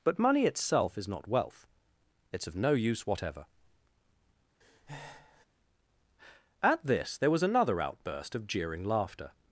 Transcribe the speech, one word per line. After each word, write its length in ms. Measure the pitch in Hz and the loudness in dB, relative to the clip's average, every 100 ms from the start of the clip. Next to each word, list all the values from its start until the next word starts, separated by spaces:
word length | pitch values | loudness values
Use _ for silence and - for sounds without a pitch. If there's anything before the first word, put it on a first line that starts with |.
But 160 | - 180 | 2 4
money 260 | 247 285 | 4 4
itself 520 | 233 - - 147 92 - | 2 0 0 2 2 -2
is 100 | 95 | -6
not 220 | 87 95 | -6 -2
wealth: 400 | 123 - - - _ _ _ _ _ _ | -2 -2 -10 -20 _ _ _ _ _ _
it's 160 | 92 - | -8 -6
of 80 | |
no 160 | 82 131 | -2 2
use 340 | 139 113 113 | 2 2 0
whatever.' 420 | - 98 85 73 73 _ _ _ _ _ _ _ _ _ _ _ - _ - 139 - - - _ _ _ _ _ _ _ _ _ - - _ _ | -2 -2 -4 -8 -18 _ _ _ _ _ _ _ _ _ _ _ -20 _ -16 -14 -14 -18 -20 _ _ _ _ _ _ _ _ _ -20 -20 _ _
At 240 | 208 330 143 | 2 2 2
this 320 | 101 - - | 0 0 0
there 140 | 143 | 2
was 120 | 160 | 4
another 360 | 185 247 143 90 | 4 4 2 2
outburst 560 | 71 - 87 73 76 123 | -2 -4 -8 -8 -6 -8
of 100 | 104 | -4
jeering 380 | 98 82 80 | -4 -2 -4
laughter. 480 | 98 110 95 - 71 _ _ | 0 0 -2 -8 -16 _ _